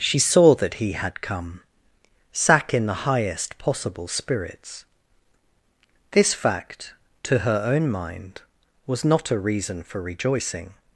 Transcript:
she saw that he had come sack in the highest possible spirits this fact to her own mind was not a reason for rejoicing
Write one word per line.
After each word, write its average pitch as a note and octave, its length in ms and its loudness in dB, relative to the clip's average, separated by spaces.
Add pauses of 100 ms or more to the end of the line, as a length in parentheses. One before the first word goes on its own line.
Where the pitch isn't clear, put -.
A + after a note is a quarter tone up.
she - 140 -2
saw D#3+ 380 8
that - 200 -2
he G#2 180 -2
had - 280 -6
come F2 400 -8 (720)
sack - 400 4
in A#2 140 0
the G2 180 -6
highest A2+ 540 -2
possible F2+ 480 -4
spirits - 760 -8 (1200)
this - 240 4
fact - 640 -6 (260)
to B2+ 180 0
her G#2+ 240 0
own D3 240 0
mind F#2 540 -6 (460)
was B2+ 180 -4
not D#3 240 2
a A#2 80 0
reason G2 460 -4
for - 180 -10
rejoicing F2+ 720 -4 (220)